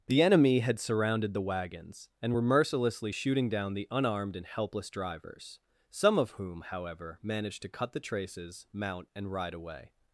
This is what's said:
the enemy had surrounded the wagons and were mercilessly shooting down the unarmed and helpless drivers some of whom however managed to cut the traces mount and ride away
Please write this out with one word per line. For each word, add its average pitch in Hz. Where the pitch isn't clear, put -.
the 135
enemy 151
had 113
surrounded 110
the 101
wagons 90
and 120
were 117
mercilessly 120
shooting 131
down 101
the 101
unarmed 104
and 87
helpless 107
drivers 85
some 208
of 127
whom 87
however 85
managed 104
to 98
cut -
the 120
traces 92
mount 98
and 101
ride 90
away 82